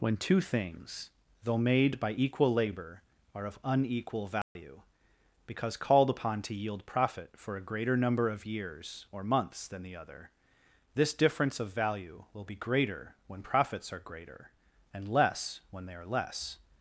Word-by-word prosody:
When 110 -1 +2
two 185 - +5
things, 100 - -5 0.3
though 115 0 +1
made 130 +2 +5
by 110 -2 -1
equal 135 +1 +3
labor, 95 -7 -2 0.3
are 100 0 -6
of 105 0 -8
unequal 120 -5 -1
value - - -7 0.6
because 115 -1 -5
called 135 0 +7
upon 110 -4 -1
to 110 - -6
yield 100 -1 -6
profit 130 0 -1
for 105 -2 -8
a 95 - -10
greater 115 +6 0
number 120 -1 +3
of 105 -1 -8
years 110 -4 -8
or 100 -1 -9
months 125 -3 0
than 95 -2 -11
the 90 -1 -12
other, 80 -2 -15 0.7
this 150 +2 +4
difference 150 -3 +3
of 105 -5 -6
value 105 -6 -2
will 105 -2 -12
be 105 +2 -10
greater 130 +7 -1
when - - -13
profits - - +1
are - - -9
greater, - - -15 0.4
and 100 0 -9
less 140 +6 +2
when 95 -1 -12
they 90 - -12
are 85 0 -13
less. - - -3
110 Hz, 165 wpm, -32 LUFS, 100-130 Hz, 0.7 s, called